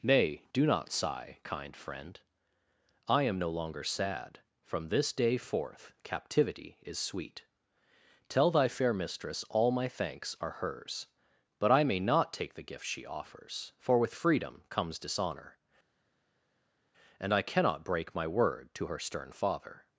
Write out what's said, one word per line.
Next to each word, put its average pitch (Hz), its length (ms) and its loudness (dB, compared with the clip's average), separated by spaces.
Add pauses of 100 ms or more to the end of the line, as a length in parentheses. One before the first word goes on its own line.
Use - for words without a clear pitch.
Nay, 110 480 4
do 135 140 4
not 110 260 2
sigh, 65 520 -4
kind 71 320 -8
friend; 71 440 -12 (880)
I 135 140 4
am 110 160 2
no 87 140 0
longer 80 320 -4
sad. 92 560 -4 (240)
From 80 240 -4
this 113 260 2
day 123 240 2
forth - 640 -6
captivity - 800 0
is - 160 -10
sweet. - 480 -6 (800)
Tell 147 220 4
thy 147 180 4
fair 123 280 2
mistress 80 560 -6
all 113 180 4
my 127 180 0
thanks 76 540 -6
are 82 160 -6
hers; - 480 -8 (540)
but 107 120 4
I 143 120 6
may 110 160 2
not 127 340 2
take - 220 -8
the 78 120 -14
gift - 160 -12
she - 220 -8
offers, - 720 -10
for 123 220 4
with 117 220 0
freedom 104 480 0
comes 85 280 -2
dishonor, 87 600 -6 (1600)
and 98 160 0
I 101 100 6
cannot 92 420 2
break 85 280 -2
my 82 140 -2
word 85 480 0
to - 120 -4
her 78 120 -6
stern 67 320 -8
father. - 540 -4 (140)